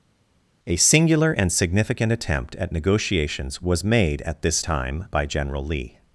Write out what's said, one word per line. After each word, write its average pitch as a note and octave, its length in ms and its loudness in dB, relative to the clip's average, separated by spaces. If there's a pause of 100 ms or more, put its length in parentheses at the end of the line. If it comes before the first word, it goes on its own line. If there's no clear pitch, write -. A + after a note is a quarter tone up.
(680)
A F2 80 2
singular D#3+ 560 4
and F#2+ 240 2
significant G#2+ 580 0
attempt C#2 440 -2
at F2+ 180 -6
negotiations D#2+ 880 0
was F2 200 0
made F#2+ 420 2
at D#2+ 180 -8
this E2 200 0
time C#2+ 520 -4
by D2 140 0
General C#2 400 -4
Lee. D2 320 -6 (160)